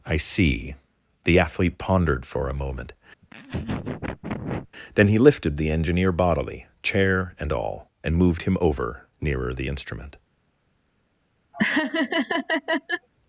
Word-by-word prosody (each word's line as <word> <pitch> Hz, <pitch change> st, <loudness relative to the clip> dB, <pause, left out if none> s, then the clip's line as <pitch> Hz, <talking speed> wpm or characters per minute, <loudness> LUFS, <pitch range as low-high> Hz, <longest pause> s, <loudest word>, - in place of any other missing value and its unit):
"I -, -, 0 dB
see." 70 Hz, +2 st, +4 dB, 0.5 s
The 85 Hz, -, +6 dB
athlete 90 Hz, +1 st, +2 dB
pondered 80 Hz, -11 st, +1 dB
for -, -, -4 dB
a 70 Hz, -, -6 dB
moment. 65 Hz, -2 st, -8 dB, 2.0 s
Then 105 Hz, -1 st, +7 dB
he 110 Hz, +1 st, +4 dB
lifted 125 Hz, -, +6 dB
the 80 Hz, 0 st, -1 dB
engineer 90 Hz, +4 st, +1 dB
bodily, 85 Hz, -2 st, -1 dB, 0.2 s
chair 95 Hz, -1 st, +2 dB
and -, -, -4 dB
all, -, -, -6 dB
and 80 Hz, +3 st, -1 dB
moved 85 Hz, -2 st, +3 dB
him 95 Hz, +2 st, +1 dB
over -, -, -1 dB
nearer 65 Hz, -4 st, -3 dB
the 65 Hz, +1 st, -5 dB
instrument. 70 Hz, +1 st, -8 dB
85 Hz, 110 wpm, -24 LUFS, 70-95 Hz, 2.0 s, Then